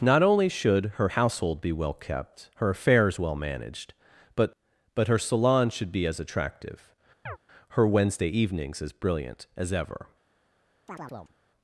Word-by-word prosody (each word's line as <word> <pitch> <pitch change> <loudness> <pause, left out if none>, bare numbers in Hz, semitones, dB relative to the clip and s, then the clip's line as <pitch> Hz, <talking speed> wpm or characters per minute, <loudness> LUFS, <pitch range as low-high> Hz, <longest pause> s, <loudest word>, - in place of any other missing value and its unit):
Not 135 +7 +7
only 200 -1 +6
should 105 - +1
her 100 - +1
household 90 -7 0
be 85 -2 -2
well 80 -3 -3
kept, - - -10
her - - 0
affairs 100 0 +4
well 80 -5 -3
managed, 70 -4 -8 0.4
but - - +1 0.4
but 110 - +1
her 115 -1 +4
salon 125 +2 +3
should 110 -6 -7
be 95 -3 -1
as 80 -1 -3
attractive, - - -7 0.8
her 115 -3 +4
Wednesday 100 -3 +2
evenings 90 -9 -2
as 75 - -8
brilliant, 60 - -5
as 90 +1 -5
ever. 90 -5 -6
100 Hz, 140 wpm, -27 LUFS, 85-115 Hz, 0.8 s, Not